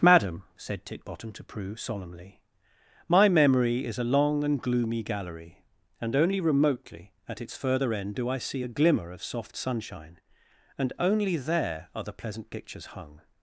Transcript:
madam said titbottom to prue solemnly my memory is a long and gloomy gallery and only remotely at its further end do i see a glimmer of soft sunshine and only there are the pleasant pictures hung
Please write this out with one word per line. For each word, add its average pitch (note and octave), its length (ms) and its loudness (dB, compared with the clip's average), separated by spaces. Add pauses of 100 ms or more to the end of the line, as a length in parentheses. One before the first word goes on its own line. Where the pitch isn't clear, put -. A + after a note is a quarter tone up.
madam B2 400 6 (140)
said - 260 -8
titbottom A2 480 -10
to G#2 120 -16
prue G2+ 320 -8
solemnly F#2 680 -10 (640)
my G3 220 6
memory B2+ 560 6
is A#2 140 -4
a A#2+ 40 0
long D3 400 2
and D3 160 0
gloomy A#2 440 0
gallery F2 600 -6 (360)
and A#2 160 -2
only F#3 240 2
remotely C#3 720 0 (160)
at A2+ 120 -8
its A#2 160 -10
further C3 380 0
end G2+ 220 -4
do A#2+ 120 -2
i B2+ 120 -2
see B2+ 240 -6
a B2+ 80 -4
glimmer A#2+ 420 2
of F2+ 120 -12
soft - 340 -8
sunshine E2+ 640 -6 (560)
and C3 220 -2
only G3 360 2
there B2+ 600 -2
are A2 100 -4
the G#2 80 -6
pleasant G#2+ 360 -8
pictures - 380 -12
hung D#2 340 -14 (220)